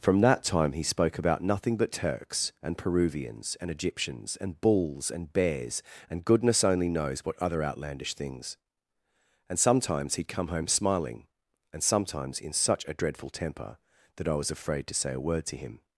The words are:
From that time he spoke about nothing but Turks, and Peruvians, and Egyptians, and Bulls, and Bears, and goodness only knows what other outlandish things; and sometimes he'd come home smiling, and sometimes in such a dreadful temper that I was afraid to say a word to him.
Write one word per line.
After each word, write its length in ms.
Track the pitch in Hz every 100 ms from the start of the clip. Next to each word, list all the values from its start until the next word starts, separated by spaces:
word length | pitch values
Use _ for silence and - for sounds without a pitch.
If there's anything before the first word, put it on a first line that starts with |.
From 160 | - 95
that 200 | 120 131
time 300 | - 87 76
he 100 | 73
spoke 380 | 78 - 80 -
about 240 | 82 78
nothing 340 | 90 101 - 110
but 140 | 113
Turks, 600 | - 85 60 - - - _
and 120 | 78
Peruvians, 760 | 85 95 87 85 76 62 55 53 -
and 80 | 87
Egyptians, 640 | 78 87 - - 62 52
and 240 | - 95 80
Bulls, 520 | 110 101 82 69 -
and 200 | 85 80
Bears, 520 | 95 90 71 60 - - - -
and 160 | 85
goodness 380 | 85 113 120 113
only 260 | 101 90 87
knows 340 | 80 73 67
what 160 | - -
other 240 | 90 82
outlandish 520 | 73 - 73 69 67
things; 420 | - 71 64 - - _ _ _ _ _ _ _ _ _
and 120 | 90
sometimes 560 | 123 127 - 76 71
he'd 120 | - 82
come 200 | - 82
home 180 | 82
smiling, 600 | 82 - 98 95 67 57 - _ _ _ _
and 100 | 78
sometimes 560 | - 107 98 76 67 -
in 140 | 78
such 320 | - - 101 -
a 80 |
dreadful 340 | 76 80 67 67
temper 480 | - 82 71 52 60 _ _ _
that 140 | - 80
I 60 |
was 180 | 76 71
afraid 340 | 76 - 73 69
to 80 |
say 180 | - 69
a 80 | 65
word 240 | 73 82 76
to 100 | 67
him. 240 | 65 55 _